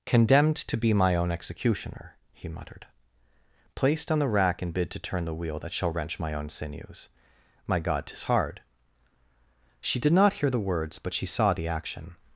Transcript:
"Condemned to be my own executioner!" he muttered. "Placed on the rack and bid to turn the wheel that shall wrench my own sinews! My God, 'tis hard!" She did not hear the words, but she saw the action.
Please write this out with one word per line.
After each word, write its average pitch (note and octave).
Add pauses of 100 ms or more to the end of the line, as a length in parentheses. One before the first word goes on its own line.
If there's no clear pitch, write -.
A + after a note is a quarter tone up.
"Condemned C3+
to -
be A2+
my F#2
own F2
executioner!" - (180)
he -
muttered. E2 (880)
"Placed D#3
on D#3
the D3
rack G2
and F2
bid F2
to -
turn F2
the E2
wheel D#2+
that D#2+
shall F2
wrench D#2+
my D#2+
own D2+
sinews! - (580)
My F#2+
God, D#2+
'tis -
hard!" F#2 (1160)
She -
did D3
not F#3+
hear -
the A#2+
words, F2
but F#2
she -
saw G#2
the E2+
action. E2 (200)